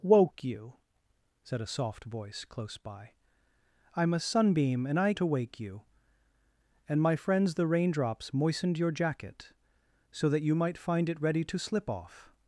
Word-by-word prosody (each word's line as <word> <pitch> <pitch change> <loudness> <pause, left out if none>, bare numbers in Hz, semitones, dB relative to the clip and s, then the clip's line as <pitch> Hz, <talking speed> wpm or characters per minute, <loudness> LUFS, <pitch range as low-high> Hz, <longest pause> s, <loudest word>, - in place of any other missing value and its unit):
woke 195 -4 +7
you," 120 -1 -7 0.7
said 125 -2 -5
a 110 - -7
soft 105 -2 -5
voice 110 -2 -9
close 110 -3 -10
by. 110 +2 -15 0.8
I'm 170 0 +2
a 170 - +1
sunbeam 155 - +3
and 145 +5 0
I 200 +2 +4
to 180 - 0
wake 130 -6 -2
you; 105 -1 -11 1.1
and 150 +1 +2
my 165 0 +4
friends 190 +1 +2
the 170 0 +1
raindrops 155 -8 0
moistened 160 +4 +1
your 170 0 +1
jacket, 160 -1 -5 0.6
so 155 - +1
that 150 +1 +1
you 155 +1 +3
might 170 +1 0
find 170 -1 0
it 160 -3 -5
ready 160 +1 +1
to 185 +4 -5
slip 210 - -3
off." 90 -7 -9
155 Hz, 165 wpm, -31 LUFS, 120-170 Hz, 1.1 s, woke